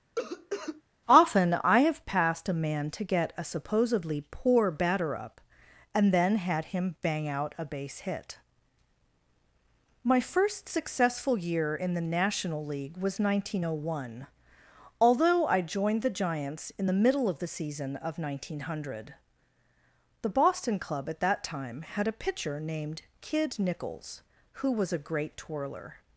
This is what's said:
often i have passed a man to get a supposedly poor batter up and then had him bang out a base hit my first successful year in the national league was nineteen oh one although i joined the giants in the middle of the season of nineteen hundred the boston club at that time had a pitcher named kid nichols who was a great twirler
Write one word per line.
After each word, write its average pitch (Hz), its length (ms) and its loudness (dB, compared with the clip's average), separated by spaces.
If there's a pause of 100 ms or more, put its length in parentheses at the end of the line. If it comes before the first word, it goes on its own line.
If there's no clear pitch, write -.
(1080)
often 233 540 6
i 190 180 6
have 302 260 0
passed 165 420 0
a 185 60 0
man 151 380 -2
to - 120 -8
get 170 320 0
a 165 80 -8
supposedly 170 840 -2
poor 233 400 4
batter 170 440 0
up 110 240 -10 (560)
and 202 200 6
then 180 220 4
had 175 300 -2
him 180 360 -2
bang 156 260 0
out 143 300 -4
a 160 80 -6
base 139 340 -8
hit - 380 -8 (1600)
my 247 160 4
first 381 480 0
successful - 680 0
year 165 400 0
in 180 200 -2
the 170 80 -2
national 165 640 -2
league 143 320 -6
was 190 220 -4
nineteen 202 480 0
oh 165 100 -2
one 139 520 -6 (760)
although 311 460 6
i 185 160 2
joined 208 400 0
the 254 80 2
giants 160 680 -2
in 190 120 0
the 185 60 2
middle 240 360 4
of 160 80 -2
the 175 100 -4
season 147 500 -6
of 160 200 -6
nineteen 143 440 -6
hundred 143 520 -8 (1120)
the 220 60 0
boston 185 500 2
club 143 280 -6
at 160 120 -8
that 185 240 0
time 135 400 -8
had 202 240 -4
a 220 120 -6
pitcher 151 400 -4
named 156 440 -6 (180)
kid 302 380 -2
nichols 170 640 -4 (400)
who 269 80 2
was 208 200 0
a 170 60 -2
great 151 400 -6
twirler 139 600 -10 (200)